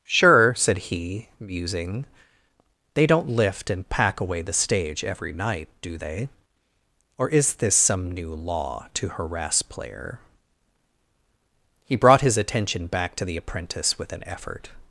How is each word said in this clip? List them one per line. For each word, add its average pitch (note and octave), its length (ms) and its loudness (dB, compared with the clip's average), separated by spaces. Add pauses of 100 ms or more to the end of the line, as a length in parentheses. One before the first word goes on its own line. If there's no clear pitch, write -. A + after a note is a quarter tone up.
"Sure," B2 500 8
said G2+ 220 2
he, F2+ 520 -8 (100)
musing, F2+ 640 -6 (920)
"they D3+ 120 6
don't D#3+ 220 2
lift A2+ 400 0
and F#2 200 -4
pack G#2 300 0
away F2 220 -2
the E2 120 -6
stage E2 500 -2
every F2 280 -6
night, F2 380 -6 (120)
do E2+ 160 -10
they? E2 320 -6 (880)
Or B2+ 120 -2
is D3 260 2
this G#2+ 200 0
some F#2 360 2
new E2+ 220 -8
law D#2 600 -6
to - 140 -4
harass E2 520 -4
player?" - 580 -12 (1700)
He C3+ 100 -2
brought B2+ 260 8
his A#2 160 2
attention G2+ 500 -2
back F2+ 280 -4
to - 100 -6
the F2 120 -6
apprentice - 640 -6
with E2 120 -8
an E2+ 140 -10
effort. - 460 -12 (180)